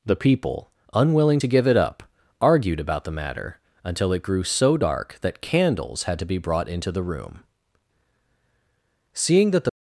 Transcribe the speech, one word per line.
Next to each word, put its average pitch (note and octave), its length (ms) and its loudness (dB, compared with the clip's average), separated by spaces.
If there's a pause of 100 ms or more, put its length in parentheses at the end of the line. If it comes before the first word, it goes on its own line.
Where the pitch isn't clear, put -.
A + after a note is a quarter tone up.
The G2 120 2
people, - 560 0 (220)
unwilling D3+ 460 4
to C#3 100 -2
give B2+ 180 4
it B2 100 4
up, - 280 0 (360)
argued A#2+ 380 2
about D2+ 240 -4
the - 80 -10
matter D2 480 -8 (240)
until F#2 300 -2
it F2+ 100 -2
grew F#2 220 -2
so C#3 320 2
dark C#2+ 460 -2
that - 180 -6
candles D3+ 640 -2
had F2 160 -4
to F#2 40 -6
be F#2 140 -4
brought E2 300 -4
into F2 220 -6
the F2+ 120 -4
room. C#2+ 400 -10 (1700)
Seeing G3 380 2
that F3+ 140 0
the - 140 -4 (140)